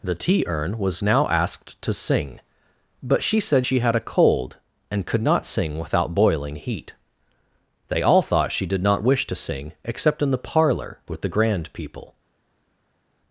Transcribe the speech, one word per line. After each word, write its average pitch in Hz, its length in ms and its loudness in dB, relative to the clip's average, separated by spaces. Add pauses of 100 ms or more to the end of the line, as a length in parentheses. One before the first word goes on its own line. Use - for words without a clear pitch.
The 90 120 0
tea 185 320 0
urn 85 320 -2
was 95 240 0
now 110 260 2
asked - 540 -2
to 110 120 -2
sing; 73 460 0 (640)
but 131 200 0
she 220 180 0
said 127 260 2
she 131 140 0
had 117 180 2
a 117 40 2
cold, 85 580 2 (320)
and 101 160 -2
could 110 160 0
not 151 240 0
sing 78 320 0
without 82 360 0
boiling 78 420 2
heat. 95 360 -8 (960)
They 82 140 -2
all 135 180 4
thought 76 320 0
she - 140 -4
did 87 160 -2
not 101 200 2
wish 127 260 0
to - 60 -4
sing 71 380 -6 (140)
except - 340 0
in 139 120 2
the 127 60 0
parlor, 147 680 0
with - 140 -6
the 95 80 -2
grand 104 420 0
people. - 420 -12 (1160)